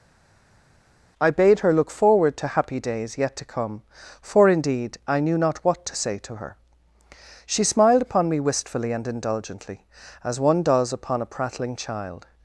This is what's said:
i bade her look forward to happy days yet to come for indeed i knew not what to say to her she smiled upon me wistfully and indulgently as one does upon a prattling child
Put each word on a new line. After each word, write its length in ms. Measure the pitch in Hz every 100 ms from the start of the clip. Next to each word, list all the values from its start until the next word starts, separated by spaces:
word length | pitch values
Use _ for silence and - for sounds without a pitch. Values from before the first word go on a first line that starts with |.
| _ _ _ _ _ _ _ _ _ _ _ _
i 100 | 160
bade 300 | 160 190 208
her 120 | 190
look 180 | 160 156
forward 460 | - 208 214 156 -
to 100 | 143
happy 320 | - - 131
days 380 | 123 113 113 -
yet 180 | 135 -
to 80 | -
come 360 | - 113 107 _ - - -
for 280 | - 208 196
indeed 480 | 170 143 123 120 - -
i 120 | 143
knew 180 | 151 165
not 260 | 160 -
what 220 | 180 175 -
to 100 | -
say 220 | 117 101
to 160 | - 110
her 220 | 78 - _ _ _ _ _ - - - -
she 180 | -
smiled 380 | 208 - 214 247
upon 260 | 247 190 170
me 120 | 151
wistfully 520 | 143 131 - 123 117
and 160 | 117 120
indulgently 760 | 117 110 110 107 98 - 98 _ - - -
as 160 | 120 123
one 220 | 139 170
does 300 | 165 131 123
upon 300 | 127 - 123
a 40 | 113
prattling 500 | - 127 - 123 123
child 520 | - 110 95 87 - _